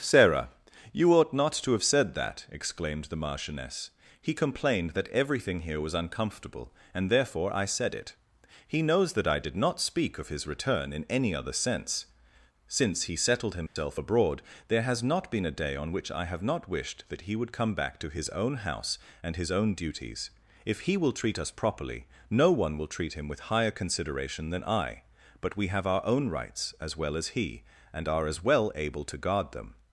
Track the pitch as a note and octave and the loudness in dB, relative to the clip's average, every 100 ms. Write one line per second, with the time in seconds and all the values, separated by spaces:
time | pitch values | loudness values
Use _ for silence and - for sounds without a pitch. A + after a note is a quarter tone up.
0 | - C#3+ G2+ C#2 - - _ - - - | 8 10 10 6 -2 -12 _ -20 -10 4
1 | E3+ E3+ D#3 C3+ D3+ - - A2+ - C#3+ | 8 8 6 4 0 0 2 2 4 4
2 | G#2 C#2+ A1 - - D2 - - D#2+ D2+ | 4 0 -6 -6 -14 -8 -8 -4 -4 -4
3 | D2+ D#2+ D2+ C#2+ - D2 B1+ - - _ | -6 -4 -4 -4 -6 -8 -8 -10 -12 _
4 | - _ - D#3 D3 - C#3+ G#2+ E2 F#2 | -20 _ -6 0 -2 0 0 2 0 -2
5 | - B2 C#3 C3+ G2+ F2+ D#2+ D2+ D#2 E2+ | 0 0 2 -2 -2 -4 -4 -4 -2 -2
6 | E2+ - A2 - - - A#1 _ - F2+ | -4 -4 -4 -6 -14 -12 -14 _ -10 -4
7 | F#2 B2 B2+ E2 F#2+ G2 G2 - A#2+ - | 2 4 2 -2 -2 0 -2 -2 -2 -4
8 | - - _ _ _ - _ D#3 D#3 F3+ | -12 -20 _ _ _ -20 _ 0 4 4
9 | F#3 A2 E2+ D2 D2 D#2+ C#3+ - - - | 4 2 2 0 -2 0 0 0 -2 0
10 | D3+ - D2 D2 D2+ C#2+ - G#2 C#2 D2+ | -2 -4 -8 -6 -6 -4 -2 -2 -2 -6
11 | - B2+ A#2+ D2+ C2+ - B2+ F#2 - - | -2 0 0 -2 -4 -2 0 -2 -4 -6
12 | - _ _ - _ _ _ - A#2+ E2 | -6 _ _ -20 _ _ _ 0 2 0
13 | - F2 - B2 A2 F2 D#2+ - D2 - | -4 0 2 2 0 -4 -6 -4 -4 -4
14 | C#2 A#2 F#2 C#2 - - - A2+ A#2+ A#2 | 2 4 4 2 -8 -20 0 0 2 0
15 | B2 F3+ - A2 E2+ C#2+ D2 C#2 D#2 F2+ | 0 0 0 -2 -2 -2 -2 -2 -2 -4
16 | - E2 F2 F2 G#2+ E3 - E2 C2 - | -4 -4 -4 -2 -2 -2 -2 -4 -4 -10
17 | - E2 F#2 A2 A#2+ - A2 E2+ C#2 - | -10 -10 -4 -2 -2 0 0 0 -4 -4
18 | D#2+ D#2 D2+ E2+ A#2 C#3 G2+ A1+ - - | -6 -4 -4 -2 -2 -2 -4 -6 -6 -8
19 | - - E2+ E2+ F2 F#2 A2 F#2 D#2+ - | -10 -10 -6 -4 0 2 2 0 -4 -6
20 | A#1 A1+ - _ _ - - G#2+ - G3 | -10 -10 -12 _ _ -10 -4 -2 0 4
21 | D3+ A#2+ A2+ F#2+ D#2 - A2+ - C2+ A#1+ | 2 2 -2 -2 -6 0 -2 0 -6 -8
22 | - - - A2 E3+ D#3 D#2+ D2+ D#2 - | -12 -20 0 4 6 6 2 0 -6 -4
23 | D#2+ D#2+ D2 C#2+ - A2 A2+ - F2 - | -4 -4 -6 -8 -2 0 0 0 -4 -2
24 | D2+ C2+ C#2 - D#2 F2+ - A2 C2 A1 | -2 -4 -4 -6 -4 -4 0 0 -2 -8
25 | _ _ - - F#2 G#2 F#2+ G2+ F#2+ F#2 | _ _ -20 -6 -4 0 0 0 2 2
26 | - B2+ C3+ D2 G#1+ - - - D#2+ D2+ | 2 2 2 -2 -6 -8 -8 -6 -8 -2
27 | D2+ D#2+ D#2+ B2+ E2+ A1+ - - - D#2 | 0 0 -2 -2 -2 -6 -18 -20 -12 -6
28 | D#2+ D#2+ D#2 D#2 G2 C#3+ G#2+ D2 D2+ C#2+ | 0 0 0 0 4 4 4 -2 -4 -4
29 | C#2+ D2 E2+ G2 E2 A#1+ G1+ - _ | -8 -6 0 0 -2 -8 -12 -18 _